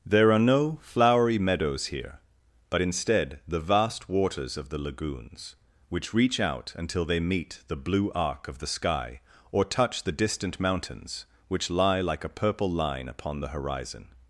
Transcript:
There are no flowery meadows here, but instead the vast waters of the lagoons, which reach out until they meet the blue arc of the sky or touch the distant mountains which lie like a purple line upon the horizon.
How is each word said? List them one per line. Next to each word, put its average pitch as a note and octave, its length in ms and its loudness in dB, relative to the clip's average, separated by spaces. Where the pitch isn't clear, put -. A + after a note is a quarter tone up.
There A2 280 8
are A2 60 6
no C#3+ 420 4
flowery A#2+ 560 4
meadows E2 500 0
here, - 320 -10
but F2 100 2
instead F2+ 680 0
the E2 100 0
vast G2+ 500 0
waters F#2 480 -2
of C2+ 120 -10
the D2+ 100 -6
lagoons, C#2+ 800 -8
which - 240 -6
reach B2 260 4
out D2+ 380 -4
until E2+ 280 -2
they E2+ 140 0
meet E2+ 480 -2
the D#2 100 -6
blue F#2 380 0
arc D#2 320 -4
of C#2 120 -12
the D#2 80 -10
sky B1+ 520 -4
or G2 140 4
touch - 400 0
the F#2 80 -2
distant F#2 480 -2
mountains F#2 680 -4
which F#2 240 -2
lie F#2+ 280 2
like E2+ 240 -2
a - 60 -6
purple G#2 420 0
line C#2+ 380 -2
upon D2 320 -8
the C#2+ 80 -6
horizon. C2+ 600 -8